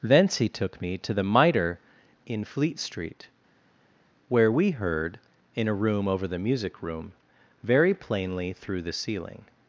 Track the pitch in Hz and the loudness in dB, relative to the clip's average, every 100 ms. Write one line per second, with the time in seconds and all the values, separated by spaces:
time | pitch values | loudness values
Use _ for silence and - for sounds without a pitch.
0 | 113 143 196 - 110 - 98 - 90 92 | 8 6 6 2 -2 -2 -6 -4 -8 -6
1 | - 101 98 113 165 127 85 87 _ _ | -2 -2 2 4 4 4 0 -4 _ _
2 | _ _ - 110 104 - 156 - - - | _ _ -10 -8 -6 -4 -4 -4 -12 -8
3 | 82 - - _ _ _ _ _ _ _ | -10 -12 -20 _ _ _ _ _ _ _
4 | _ _ _ 123 110 123 202 139 92 78 | _ _ _ 4 4 4 0 0 -2 -2
5 | 82 - _ _ _ - 110 101 110 104 | -4 -8 _ _ _ -4 -2 0 0 0
6 | 101 95 92 87 104 131 98 - 85 82 | 0 -2 -2 -4 -2 -2 -4 -8 -10 -8
7 | 87 - _ _ _ _ 101 127 175 196 | -12 -18 _ _ _ _ 0 4 4 0
8 | - 104 92 92 90 92 - 92 85 - | -2 -2 -2 -4 -6 -8 -6 -6 -4 -8
9 | - 101 - - 104 _ | -6 -6 -8 -16 -20 _